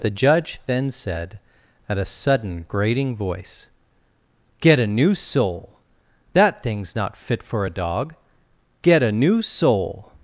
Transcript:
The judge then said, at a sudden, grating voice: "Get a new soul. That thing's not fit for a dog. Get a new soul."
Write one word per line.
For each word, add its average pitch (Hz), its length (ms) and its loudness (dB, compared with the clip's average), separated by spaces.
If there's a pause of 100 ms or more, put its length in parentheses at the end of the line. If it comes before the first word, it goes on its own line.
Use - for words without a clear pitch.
The 110 100 -2
judge 147 540 0
then 131 260 -2
said, 87 480 -8 (480)
at 101 100 -2
a 98 80 -2
sudden, 101 640 -2
grating 117 480 0
voice: 92 520 -8 (920)
"Get 156 200 6
a 113 80 2
new 123 260 2
soul. 101 640 -2 (560)
That 190 300 4
thing's 104 320 -6
not 104 200 -4
fit - 280 -4
for 104 220 -4
a 95 60 -2
dog. 92 440 -4 (680)
Get 170 200 6
a 110 100 2
new 165 300 2
soul." 98 720 -2 (120)